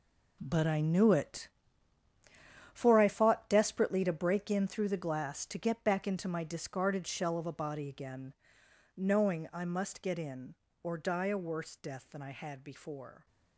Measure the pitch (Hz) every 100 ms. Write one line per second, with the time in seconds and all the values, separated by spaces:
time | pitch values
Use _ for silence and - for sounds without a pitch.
0 | _ _ _ _ 147 160 156 156 156 175
1 | 220 160 - - - _ _ _ _ _
2 | _ _ - - - - - - 240 220
3 | 202 - 220 - - 202 214 - - 190
4 | 180 160 175 196 - 208 196 - 208 190
5 | 175 156 143 - - - 226 226 - 196
6 | 202 185 190 170 156 165 - 190 190 196
7 | 175 - 175 170 165 156 151 151 143 135
8 | 135 131 131 - _ _ _ _ _ -
9 | 190 208 208 165 160 175 175 180 196 -
10 | 190 175 151 131 131 - _ _ 170 170
11 | 190 175 190 202 170 160 156 - 147 135
12 | - 147 139 135 156 135 139 131 - 143
13 | 120 - _ _ _